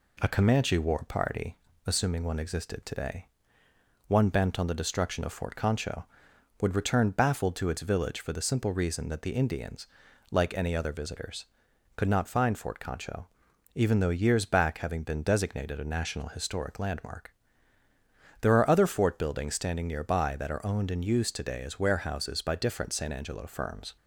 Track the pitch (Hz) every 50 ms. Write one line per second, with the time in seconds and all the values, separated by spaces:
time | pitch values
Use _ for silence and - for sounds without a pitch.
0 | _ _ _ - - - - - 101 107 123 139 131 - 92 85 78 82 78 -
1 | - _ - - 50 - - - - 82 - _ _ _ _ _ _ - 87 -
2 | - 92 85 85 85 85 80 78 78 80 - 82 - - - - - - - -
3 | 67 65 - 92 - _ _ _ _ _ _ _ _ _ _ _ _ _ _ _
4 | _ _ 101 107 107 98 - 98 95 92 - - 90 87 85 82 87 - - 104
5 | 90 - - - 80 82 - - - - - - - 110 110 107 - - - -
6 | - _ _ - - _ _ _ _ _ _ _ 104 95 90 101 98 - - 123
7 | 113 104 92 - 127 139 139 - - 92 85 - 98 87 80 - 82 92 101 90
8 | 80 - - - - - 80 80 - - 135 127 - 104 92 92 90 82 - -
9 | 76 78 80 76 - 95 - 120 131 120 85 65 57 - - - - _ _ -
10 | - - - _ _ _ - 92 87 87 - - 90 85 85 82 80 78 73 73
11 | 73 - - - - - - - - _ _ _ _ _ _ _ _ _ _ -
12 | 104 98 101 95 90 - - 120 127 120 104 - - - 53 - - - 64 -
13 | - - - - 90 _ _ _ _ _ _ _ _ _ _ - 117 107 113 104
14 | 95 87 87 87 101 117 120 113 98 - - 92 82 80 - - - 82 82 80
15 | 78 - 78 78 76 - 101 104 98 - - 69 71 73 71 73 73 76 78 82
16 | 82 - - 76 69 71 - 85 - - - 90 71 69 - - 98 98 90 -
17 | - - - - _ - _ _ _ _ _ _ _ _ _ _ _ _ _ _
18 | _ _ _ _ _ - - - - 110 113 117 - - 160 185 202 175 - -
19 | 101 87 - _ 82 76 71 - 73 73 - - - 90 85 85 85 85 78 73
20 | 76 - 90 90 80 71 69 69 69 71 76 - - 101 101 104 101 92 90 87
21 | 87 101 117 120 113 - - - - 64 64 62 65 78 - - 95 98 98 -
22 | - 80 73 71 - - - - - 82 80 80 - 120 - - - - - -
23 | - 76 73 65 71 - - - - - - - 69 - 50 50 - - - _
24 | _